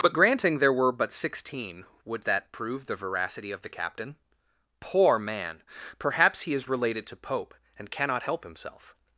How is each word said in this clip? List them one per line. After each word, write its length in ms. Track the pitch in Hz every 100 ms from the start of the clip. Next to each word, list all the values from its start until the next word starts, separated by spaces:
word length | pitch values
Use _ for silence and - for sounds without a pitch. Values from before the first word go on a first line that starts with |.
But 140 | 175
granting 460 | 160 202 262 180 147
there 120 | 139
were 220 | 127 127
but 180 | 123 113
sixteen, 720 | - - - - 135 104 87 - _
would 180 | - 113
that 300 | 107 98 _
prove 320 | - 113 131
the 100 | 131
veracity 560 | 98 95 92 92 - 101
of 120 | 98
the 60 | -
Captain? 460 | - 85 - 117 147 _ _ _ _ _ _
Poor 400 | - 185 185 113
man! 420 | 107 107 85 80 _ - - -
Perhaps 440 | 143 147 180 -
he 100 | -
is 160 | 139 127
related 360 | 131 120 110 -
to 100 | -
Pope, 360 | - 131 - - _ -
and 140 | 104
cannot 320 | - 143 123
help 220 | - 165
himself. 500 | 87 80 - - - _ _